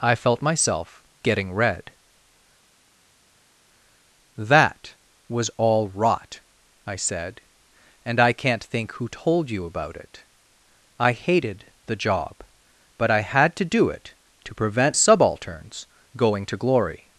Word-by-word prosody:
I 120 Hz, 0 st, +4 dB
felt 120 Hz, +1 st, 0 dB
myself 155 Hz, +2 st, -1 dB, 0.2 s
getting 100 Hz, -5 st, -1 dB
red. 115 Hz, +4 st, -1 dB, 2.5 s
"That 110 Hz, -1 st, +3 dB, 0.3 s
was 120 Hz, -1 st, -2 dB
all 110 Hz, -1 st, +2 dB
rot," 105 Hz, +4 st, -2 dB, 0.5 s
I -, -, -8 dB
said, -, -, -5 dB, 0.6 s
"and 120 Hz, +1 st, -5 dB
I 120 Hz, 0 st, +6 dB
can't 120 Hz, -5 st, -1 dB
think 115 Hz, -4 st, -6 dB
who 120 Hz, -, -8 dB
told 165 Hz, +4 st, -2 dB
you 100 Hz, -6 st, -6 dB
about 85 Hz, -, -9 dB
it. -, -, -19 dB, 0.7 s
I 120 Hz, 0 st, +4 dB
hated 120 Hz, -, -2 dB, 0.2 s
the -, -, -4 dB
job, -, -, -3 dB, 0.5 s
but 115 Hz, -1 st, +1 dB
I 105 Hz, -, +4 dB
had 140 Hz, +9 st, +3 dB
to 200 Hz, -, -2 dB
do 215 Hz, +6 st, +2 dB
it -, -, -12 dB, 0.3 s
to -, -, -15 dB
prevent 125 Hz, +7 st, 0 dB
subalterns 220 Hz, +1 st, +3 dB, 0.3 s
going 105 Hz, -5 st, 0 dB
to -, -, -7 dB
glory. 120 Hz, -, -1 dB
120 Hz, 125 wpm, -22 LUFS, 110-130 Hz, 2.5 s, I